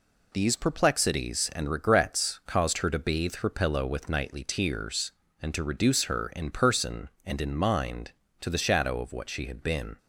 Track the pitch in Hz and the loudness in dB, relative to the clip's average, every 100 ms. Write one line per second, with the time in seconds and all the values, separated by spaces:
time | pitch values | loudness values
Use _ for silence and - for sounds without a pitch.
0 | _ _ _ 95 104 120 165 - 160 - | _ _ _ 0 2 2 -2 4 4 4
1 | - 76 60 60 - - 73 76 107 107 | 2 0 -2 -4 -4 -2 -2 0 6 6
2 | - - - - - 95 82 - 85 80 | 6 0 -2 -4 -2 2 2 2 0 0
3 | 78 80 85 - 104 - 82 71 65 71 | 0 0 -2 -2 -4 0 0 2 -2 -4
4 | - 76 67 73 - - 92 58 55 - | -2 -2 -2 -6 -6 -2 0 -2 -4 -4
5 | - _ _ _ 80 82 76 69 120 131 | -6 _ _ _ -6 -2 -4 2 2 2
6 | - 62 58 - 76 - 127 - 62 57 | 0 -4 -4 -6 -8 2 2 4 -2 -6
7 | - _ - 71 73 71 101 95 62 60 | -10 _ -6 -4 -2 0 2 2 -2 -8
8 | 58 _ _ _ - 85 - 90 65 62 | -12 _ _ _ -4 -2 2 2 2 -2
9 | 64 64 - - 64 60 80 78 55 - | -4 -8 -8 -8 -8 -6 -2 -2 -4 -12